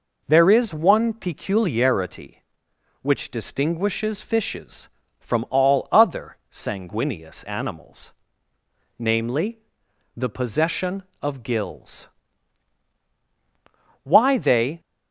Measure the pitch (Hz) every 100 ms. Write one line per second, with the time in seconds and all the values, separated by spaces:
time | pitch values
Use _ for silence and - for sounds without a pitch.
0 | _ _ - 156 170 226 226 156 165 214
1 | 233 226 185 - - 202 208 117 131 107
2 | 90 - 71 _ _ _ _ _ _ _
3 | 139 135 - 117 - - 147 170 196 -
4 | 220 208 - 226 - - - - - _
5 | _ _ - 117 - 135 135 139 - 175
6 | 220 104 76 - _ - 127 98 90 104
7 | 147 87 78 - - 104 127 82 62 -
8 | - _ _ _ _ _ _ _ _ -
9 | 113 113 113 131 214 226 _ _ _ _
10 | _ - 123 - 123 107 165 - 180 196
11 | - _ 143 135 117 113 95 73 - -
12 | - _ _ _ _ _ _ _ _ _
13 | _ _ _ _ _ _ _ _ _ _
14 | 135 185 254 262 147 120 123 165 _ _
15 | _